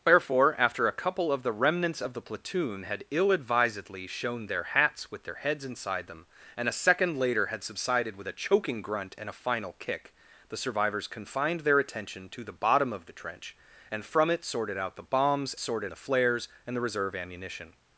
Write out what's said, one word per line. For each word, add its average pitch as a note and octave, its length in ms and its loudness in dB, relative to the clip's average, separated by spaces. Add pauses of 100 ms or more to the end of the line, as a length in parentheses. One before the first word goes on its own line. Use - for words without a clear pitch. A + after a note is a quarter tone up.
Wherefore, D3+ 540 8
after A#2+ 300 4
a G#2 60 2
couple F3+ 380 0
of C3 120 0
the B2 80 2
remnants E3 500 2
of B2+ 120 -4
the A#2+ 100 -6
platoon A2 600 -4
had G2+ 280 -6
ill F#3 200 2
advisedly A2+ 760 0
shown A#2+ 400 -4
their F#2 160 -2
hats - 480 0
with G2+ 140 -10
their - 100 -8
heads D3 280 -4
inside F#2+ 460 -6
them, E2+ 180 -16 (300)
and A#2+ 140 0
a - 80 -4
second F3 400 2
later A#2+ 300 2
had G#2+ 160 -8
subsided A2+ 520 -2
with G2 120 -10
a F#2 60 -8
choking D3 480 2
grunt G2 360 -6
and G#2+ 100 -10
a G2+ 60 -10
final A2 400 -4
kick, - 400 -8 (340)
the A2 100 -8
survivors G#2 500 0
confined D3 540 -4
their C#3+ 180 6
attention F#2+ 500 -6
to A#2 160 -12
the G2 80 -10
bottom A#2+ 400 4
of F2+ 140 -10
the - 60 -20
trench, - 440 -12 (340)
and G#2+ 140 -6
from D#3+ 240 4
it E3+ 160 -2
sorted G#2 320 -2
out F#2+ 180 -4
the G2 80 -14
bombs C#3 560 2
sorted G#2 320 -4
the E2 120 -12
flares B2 480 2 (180)
and B2 80 -4
the A#2+ 60 -2
reserve G2+ 340 -2
ammunition. F2 580 -10 (240)